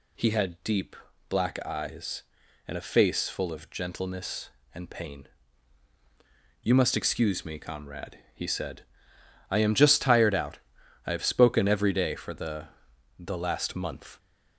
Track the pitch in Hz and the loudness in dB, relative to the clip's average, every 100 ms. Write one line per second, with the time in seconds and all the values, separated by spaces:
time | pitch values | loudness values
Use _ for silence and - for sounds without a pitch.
0 | _ - 113 107 95 87 - 104 - - | _ -2 0 2 -2 -4 -2 -2 -2 -14
1 | - _ _ 95 92 - - 78 76 78 | -20 _ _ -2 -2 -4 -6 -6 -6 -8
2 | - - _ _ _ _ - 87 - 120 | -10 -12 _ _ _ _ -8 -8 2 6
3 | 98 - - - 90 80 - - 90 - | 6 2 -6 -4 -4 -4 -10 -8 -8 -4
4 | 92 92 - - - _ _ - 90 - | -6 -4 -8 -10 -12 _ _ -14 -12 -10
5 | 82 69 - _ _ _ _ _ _ _ | -10 -10 -18 _ _ _ _ _ _ _
6 | _ _ _ _ _ _ 110 131 123 110 | _ _ _ _ _ _ 4 4 4 0
7 | - - 110 90 82 76 - 76 71 69 | -2 2 2 2 -6 -8 -8 -10 -8 -10
8 | 71 - - - - - 73 69 - _ | -12 -14 -20 -10 -6 -4 -6 -8 -18 _
9 | _ - - - _ 101 107 107 147 - | _ -20 -20 -20 _ 2 2 6 6 6
10 | 135 120 110 92 73 - _ - - _ | 4 6 6 2 -2 -10 _ -20 -20 _
11 | - 85 - - 120 - 101 104 101 92 | -6 -4 -2 6 6 6 2 2 2 2
12 | 82 76 - 85 82 78 - _ _ _ | -2 -4 -8 -8 -6 -6 -10 _ _ _
13 | _ - 87 90 87 82 - 92 87 71 | _ -16 -6 -4 -2 -2 -4 -4 -6 -8
14 | - - _ _ _ | -16 -20 _ _ _